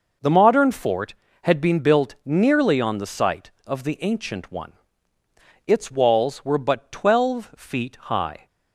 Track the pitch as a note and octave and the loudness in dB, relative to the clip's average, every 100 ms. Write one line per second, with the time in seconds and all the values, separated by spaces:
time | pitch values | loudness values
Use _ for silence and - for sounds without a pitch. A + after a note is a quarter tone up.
0 | _ _ C#3+ F3 G#3+ C4 C#4 - A2+ F#2 | _ _ 2 6 6 6 0 0 -4 -4
1 | G#2 - _ _ - D#3 E3+ E3+ C3+ D3+ | -6 -12 _ _ -2 0 0 0 2 2
2 | C3+ - C3 D#3+ A#3+ D4+ B3+ C3+ A2+ G#2 | 0 -8 -4 0 2 2 0 0 -2 -4
3 | G2+ - G2+ E2 - _ - C3 C3+ - | -8 -2 -2 -2 -12 _ -10 -8 -6 -6
4 | F#3 A3 - G2 - F2+ E2 _ _ _ | -6 -6 -6 -10 -10 -12 -12 _ _ _
5 | _ _ _ _ _ _ - A3+ - C3+ | _ _ _ _ _ _ -2 -2 -2 2
6 | B2 A2+ B2+ - - D3 B2+ B2+ _ - | 4 4 0 -6 -4 -2 -2 -4 _ -2
7 | G3+ A#3 B3+ B3 G#3+ - - C3 B2 - | 2 2 0 -4 -10 -20 -8 -6 -6 -12
8 | - G#2+ E2 - _ _ _ | -4 -4 -4 -10 _ _ _